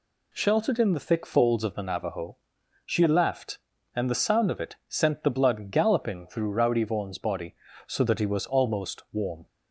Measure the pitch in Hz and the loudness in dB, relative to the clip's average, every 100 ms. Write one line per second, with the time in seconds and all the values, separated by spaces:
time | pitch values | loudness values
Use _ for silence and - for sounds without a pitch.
0 | _ _ _ - - 220 220 240 220 165 | _ _ _ -2 2 2 2 2 2 0
1 | - 165 - 147 120 117 104 - 95 87 | 0 0 2 4 4 2 -2 -4 -6 -4
2 | 87 90 85 - _ _ _ _ - - | -4 -6 -8 -10 _ _ _ _ -6 2
3 | 165 165 151 - - - _ _ _ - | 4 4 0 -4 -14 -16 _ _ _ -4
4 | 123 123 - 220 208 123 117 - _ - | -2 -2 0 0 0 -2 -8 -10 _ -2
5 | 156 147 143 127 131 110 101 147 208 180 | 0 0 -2 2 2 0 -2 2 2 2
6 | - 90 87 - 107 101 117 117 107 110 | -2 -8 -8 -4 -2 0 2 2 0 -2
7 | 98 95 110 95 85 _ - - - - | -4 -4 -4 -4 -6 _ -20 -20 -12 -2
8 | 117 107 104 101 - 135 123 107 92 - | 0 2 0 -2 0 0 0 -2 -6 -10
9 | _ 107 98 80 82 _ _ | _ -4 -4 -6 -16 _ _